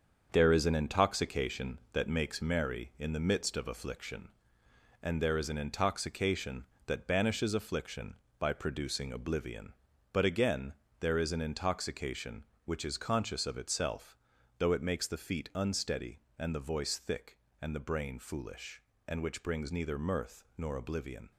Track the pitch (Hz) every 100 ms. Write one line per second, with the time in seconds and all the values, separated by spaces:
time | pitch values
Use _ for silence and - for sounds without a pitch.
0 | _ _ _ 85 82 82 82 80 76 -
1 | 95 - 85 - 65 - 65 62 - -
2 | 67 80 76 - 80 85 69 62 60 -
3 | 76 78 85 101 - - 65 - 69 -
4 | - - - _ _ _ _ _ _ _
5 | 85 82 80 80 80 76 73 - 98 -
6 | - - 95 92 - 65 - _ - 73
7 | - 90 110 107 113 104 - 82 - -
8 | 53 - _ _ 76 73 82 67 69 -
9 | 67 62 64 78 62 55 50 - _ _
10 | _ 95 95 87 120 69 67 - _ _
11 | 82 82 80 82 78 73 92 90 - 71
12 | 69 62 62 57 - _ - 82 76 67
13 | - 113 104 73 - 64 - - 78 53
14 | - - _ _ _ _ 87 85 87 87
15 | - 85 - 87 - 92 98 95 - 67
16 | 62 57 _ - 82 78 69 80 - -
17 | - 80 - _ _ _ 80 73 69 80
18 | 71 65 - 76 55 50 - - _ _
19 | - 82 80 - - 80 73 87 76 71
20 | 80 87 - - _ - 78 67 64 80
21 | 67 58 -